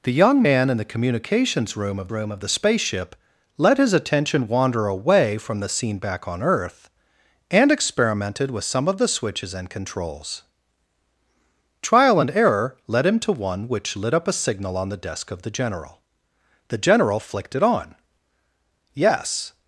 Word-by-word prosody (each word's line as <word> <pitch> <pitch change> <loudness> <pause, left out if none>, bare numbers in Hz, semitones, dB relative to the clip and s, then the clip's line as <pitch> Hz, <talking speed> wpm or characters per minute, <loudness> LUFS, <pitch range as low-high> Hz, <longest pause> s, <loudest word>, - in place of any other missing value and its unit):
The 125 - -1
young 240 - +6
man 135 - +4
in 130 - +1
the 105 - -7
communications 120 - -1
room 100 -1 -5
of 95 -2 -10
room 110 -1 -5
of 105 - -10
the 100 - -9
spaceship 215 +1 0 0.4
let 275 - +5
his 265 -9 +4
attention 150 -4 +1
wander 120 -2 +1
away 105 - +2
from 110 -1 -7
the 100 -1 -6
scene 110 -5 -2
back 95 -2 -7
on 85 -1 -7
Earth - - -2 0.6
and 225 +11 +6
experimented 115 - 0
with 105 -4 -6
some 130 +1 -1
of 195 0 0
the 245 - +3
switches 100 - -3
and 90 -1 -10
controls. 95 -3 -9 1.4
Trial - - +6
and - - +1
error 130 0 +2
led 120 +10 +1
him 220 +4 +3
to 215 - 0
one 100 - -6
which 105 -3 -4
lit 110 +7 -4
up 165 +1 +1
a 195 - +1
signal 100 - -3
on 95 +1 -4
the 105 - -7
desk - - -9
of 90 - -10
the 115 - -9
general. 110 -9 -6 0.7
The - - -4
general - - +4
flicked - - -10
it - - -1
on. - - +1 1.0
"Yes?" - - 0
115 Hz, 170 wpm, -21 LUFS, 100-160 Hz, 1.4 s, young